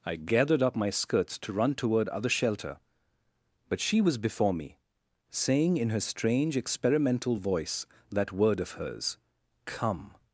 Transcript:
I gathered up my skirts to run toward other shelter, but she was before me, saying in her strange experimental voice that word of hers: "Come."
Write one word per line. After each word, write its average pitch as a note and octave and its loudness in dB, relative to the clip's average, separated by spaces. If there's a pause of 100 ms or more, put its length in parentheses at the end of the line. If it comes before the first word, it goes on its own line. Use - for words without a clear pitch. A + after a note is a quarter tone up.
I E2+ -4
gathered B2 2
up B2+ 0
my G#2 0
skirts - 0
to - -8
run A#2+ 2
toward A2 0
other A2 -4
shelter, G#2+ -2 (920)
but - -2
she A3 2
was E3+ 4
before G#2+ 2
me, D#2 -6 (500)
saying D#3 2
in A#2 2
her A2 0
strange C3+ 0
experimental B2+ 0
voice F#2 -2 (240)
that G2+ 0
word G2 2
of E2+ -6
hers: B1+ -8 (480)
"Come." G2 -4 (200)